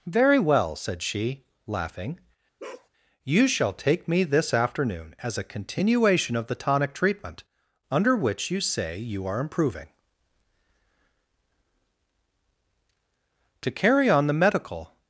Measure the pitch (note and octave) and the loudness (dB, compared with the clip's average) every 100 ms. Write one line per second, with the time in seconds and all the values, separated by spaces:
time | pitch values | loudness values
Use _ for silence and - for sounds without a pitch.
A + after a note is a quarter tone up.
0 | - G#3+ C4+ C#4+ D#3+ C3+ E2+ D2+ - F2+ | -2 2 4 4 4 4 2 -4 -6 -6
1 | - G2+ A2+ C3+ _ _ - G2+ E2 - | -4 -4 -4 -6 _ _ -6 -4 -4 -6
2 | G#2 F3 _ _ _ _ - - _ _ | -8 -10 _ _ _ _ -16 -16 _ _
3 | _ _ C3 E3+ C4 - A2+ F#2 - E3+ | _ _ 0 2 2 2 -2 0 0 0
4 | - F3 F3 C#3+ D#3 A#2+ B2 - C3 E2+ | 0 0 2 0 2 0 0 0 -2 -4
5 | D#2+ - A#2+ G#2+ - - G#2 - G3+ A#3+ | -10 -10 -8 -6 -8 -10 -8 -2 0 2
6 | A3 F3+ - A#2+ A2+ C3+ - C#3 C#3 - | 4 2 0 -4 -4 -4 0 0 0 -2
7 | F#3+ G3+ F2 D#2+ _ _ _ _ _ C#3 | -2 -2 -10 -16 _ _ _ _ _ 0
8 | A3+ B3 B2+ G2 - F#3+ - - E2 F2 | 2 2 0 -2 -4 -4 -4 -4 -6 -6
9 | A#2 G2 F#2+ G#2 D3+ - D3 D#2+ D#2 _ | -6 -6 -4 -4 -4 0 0 -2 -16 _
10 | _ _ _ _ _ _ _ _ _ _ | _ _ _ _ _ _ _ _ _ _
11 | _ _ _ _ _ _ _ _ _ _ | _ _ _ _ _ _ _ _ _ _
12 | _ _ _ _ _ _ _ _ _ _ | _ _ _ _ _ _ _ _ _ _
13 | _ _ _ _ _ _ C3 - G3+ C#4 | _ _ _ _ _ _ -6 2 4 4
14 | C4 D3 D3 D3+ F#3+ F#3+ - E2+ E2 _ | 4 4 4 2 2 2 -6 -12 -12 _